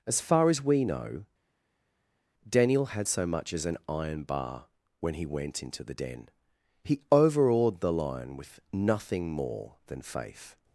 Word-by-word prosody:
As - - +3
far 165 -1 +5
as 155 -4 +2
we 140 -1 +4
know, 65 - -5 1.2
Daniel 125 +4 +4
had 105 -4 -5
so 90 - +1
much 85 0 -4
as 85 -1 -3
an 85 -1 -3
iron 75 -1 -5
bar 65 -3 -6 0.3
when 80 -1 -3
he 85 +1 -6
went 75 -1 -6
into 65 - -10
the - - -11
den. - - -10 0.5
He 145 -1 -1
overawed 130 - +6
the 90 - 0
lion 70 -5 -5
with 70 - -16
nothing 100 -4 -1
more 75 -3 -7
than 65 0 -10
faith. - - -11
85 Hz, 155 wpm, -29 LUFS, -, 1.2 s, overawed